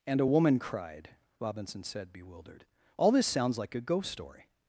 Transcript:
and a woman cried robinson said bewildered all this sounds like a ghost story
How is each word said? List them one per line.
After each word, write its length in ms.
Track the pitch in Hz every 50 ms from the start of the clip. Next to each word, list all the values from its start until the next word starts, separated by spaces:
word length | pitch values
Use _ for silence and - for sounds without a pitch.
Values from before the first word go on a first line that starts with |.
| _
and 120 | 143 135 135
a 60 | 135
woman 360 | 135 139 160 165 156 135
cried 520 | 120 - - - 101 87 80 78 76 78 - - _ _ _ _ _
robinson 440 | 117 110 104 107 101 92 - 101 90
said 280 | - - 104 95 90
bewildered 540 | 92 92 90 92 90 85 85 85 85 - - _ _ _ _ _ _
all 140 | - 165 208
this 160 | 247 277 233
sounds 300 | - - 139 123 123 117
like 180 | 113 104 - -
a 60 | 123
ghost 300 | 120 - 165 190 190 -
story 360 | - - 82 69 69 - - _ _ _ _